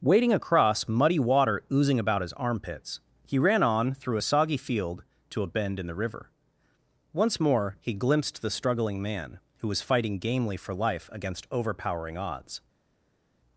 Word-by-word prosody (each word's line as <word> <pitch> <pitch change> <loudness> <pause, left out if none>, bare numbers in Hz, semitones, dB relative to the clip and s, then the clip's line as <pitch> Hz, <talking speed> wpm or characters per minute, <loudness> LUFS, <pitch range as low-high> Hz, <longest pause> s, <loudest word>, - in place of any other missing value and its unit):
Wading 215 - +6
across, 160 - +4
muddy 145 +9 +4
water 135 +2 +4
oozing 140 -2 +4
about 100 -3 +1
his 85 - -8
armpits, 100 - -5 0.2
he 140 - -2
ran 195 +10 +5
on 115 +3 +3
through 130 -4 -3
a 105 - -1
soggy 150 +3 +3
field 105 -10 -4 0.2
to - - -3
a - - -2
bend 100 +2 -3
in 90 -2 -6
the 85 - -7
river. 110 +5 -5 0.8
Once 215 +7 +2
more 120 - +2
he 120 - -3
glimpsed 135 +8 0
the 110 - -3
struggling 110 -3 -1
man 100 - -6 0.2
who 110 - -5
was 100 -3 -1
fighting 115 -6 +1
gamely 115 0 -1
for 95 +1 -8
life 95 -5 -2
against 100 -4 -7
overpowering 85 -9 -3
odds. 95 0 -7
115 Hz, 165 wpm, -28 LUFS, 100-135 Hz, 0.8 s, Wading